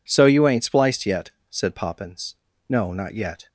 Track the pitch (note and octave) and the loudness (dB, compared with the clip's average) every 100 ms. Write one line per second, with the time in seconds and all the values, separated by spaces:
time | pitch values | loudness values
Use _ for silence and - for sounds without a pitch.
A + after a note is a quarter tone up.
0 | - - C#3 C#3+ D3 A#2+ - C#3 C3 B2 | -2 4 6 6 4 2 0 0 0 -2
1 | G#2 F#2 - _ _ - F#2+ - F2+ - | -4 -4 -6 _ _ -6 -6 -4 -8 -8
2 | F2+ F#2 - _ _ _ _ B2 F2+ F2+ | -14 -14 -18 _ _ _ _ -2 -2 -6
3 | F#2 A2 F#2 E2 - | -8 -8 -8 -10 -20